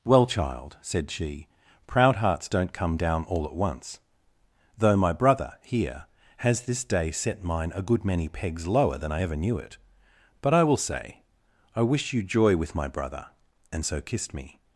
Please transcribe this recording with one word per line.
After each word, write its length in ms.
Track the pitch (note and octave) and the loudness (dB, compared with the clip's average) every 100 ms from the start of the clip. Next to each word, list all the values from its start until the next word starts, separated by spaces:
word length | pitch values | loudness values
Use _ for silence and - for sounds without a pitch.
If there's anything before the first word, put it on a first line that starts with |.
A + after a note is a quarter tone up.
Well, 220 | A2+ C3 | 6 6
child, 520 | B2 G#2+ C#2+ B1 C#2 - | 6 2 -2 -4 -14 -18
said 300 | - - D2+ | -4 -4 -4
she, 360 | - D#2 D2 - _ _ _ | -6 -6 -8 -14 _ _ _
proud 300 | - B2+ B2+ G2+ | -2 4 4 4
hearts 320 | G#2+ E2 - | 0 0 0
don't 240 | F#2+ F2+ | 0 0
come 240 | - F2 E2 | -2 -2 0
down 260 | E2+ D#2+ | 0 0
all 200 | D#2+ E2 | -2 -4
at 80 | D2+ | -4
once; 460 | D#2+ G2 B1 - - _ _ _ _ _ _ _ - | -2 -4 -4 -14 -18 _ _ _ _ _ _ _ 2
though 200 | A2 G2 | 4 6
my 160 | F2+ | 4
brother, 460 | D#2+ C3 C3+ - - | 4 4 4 -2 -12
here, 440 | - A#2+ D2+ C2 - _ _ - | -4 -2 -2 -6 -18 _ _ -2
has 240 | A#2+ A#2 | 0 0
this 240 | - B2 - | -2 -6 -2
day 260 | F#2+ E2 | 0 0
set 320 | - A2+ F#2 | -2 -4 -4
mine 280 | F2+ E2 E2 F#2+ | -4 -2 -2 -6
a 60 | |
good 240 | F#2 A#2 G2 | 0 0 2
many 240 | F2+ D#2 | -2 -2
pegs 360 | - F#2 E2 E2 | -6 -6 -6 0
lower 320 | A#2+ A#2+ C2 | 2 2 -2
than 140 | D#2 | -4
I 100 | D#2 | -2
ever 120 | F2+ | -2
knew 240 | D2+ F#2+ F#2+ | -2 -2 -4
it: 180 | - - _ _ _ _ _ _ | -8 -18 _ _ _ _ _ _
But 140 | C#3 | 2
I 80 | E3 | 4
will 140 | D#3+ C3+ | 4 2
say, 460 | - B1 A1 - _ _ _ _ _ | 0 -6 -10 -20 _ _ _ _ _
I 80 | A2+ | -2
wish 300 | A#2 C#3+ - | 0 0 0
you 100 | B2 | -4
joy 340 | F#2+ A2+ A2 F2 | 0 4 4 4
with 200 | D#2 E2 | 0 -4
my 100 | C#2 | -4
brother; 400 | C#2 C2+ D2 - _ _ _ _ | -6 -8 -10 -14 _ _ _ _
and 120 | D#2+ | -8
so 180 | D2+ D2+ | -4 -6
kissed 340 | - A2+ - | -6 -8 -6
me. 260 | D2 C2+ _ _ | -12 -14 _ _